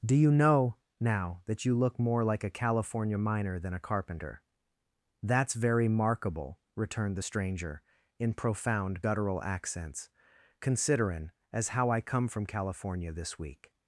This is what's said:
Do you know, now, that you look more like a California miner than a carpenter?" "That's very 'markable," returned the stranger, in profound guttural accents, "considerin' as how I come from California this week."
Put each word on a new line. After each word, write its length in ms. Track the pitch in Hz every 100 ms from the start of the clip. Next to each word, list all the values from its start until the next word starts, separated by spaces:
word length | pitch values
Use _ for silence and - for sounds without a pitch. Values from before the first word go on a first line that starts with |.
Do 120 | 113
you 160 | 139 151
know, 440 | 147 151 147 127 - _ _
now, 420 | 113 104 87 87
that 200 | - 110
you 120 | 127 120
look 220 | 127 -
more 240 | 120 117
like 200 | 110 107
a 60 | 101
California 680 | - 120 113 104 117 107 104
miner 420 | 104 107 101 90
than 140 | 92
a 60 | 90
carpenter?" 640 | - 101 - 82 78 57 _ _ _ _ _ _ _ _
"That's 320 | 104 123 135
very 340 | 117 117 117 113
'markable," 720 | 110 110 113 95 78 69 - _
returned 400 | - 107 - 104
the 80 | 95
stranger, 600 | - 107 95 92 85 73 _ _ _ _
in 140 | 117
profound 720 | 113 117 104 123 107 95 90
guttural 420 | 107 107 101 92
accents, 680 | - 92 - - 80 - - _ _ _ _ _
"considerin' 720 | 135 127 - 139 104 82 80 _ _
as 160 | 113 110
how 200 | 127 123
I 100 | 117
come 280 | - 127 123
from 180 | 107 104
California 680 | 107 95 90 98 90 85
this 260 | 80 82 -
week." 360 | 76 65 - _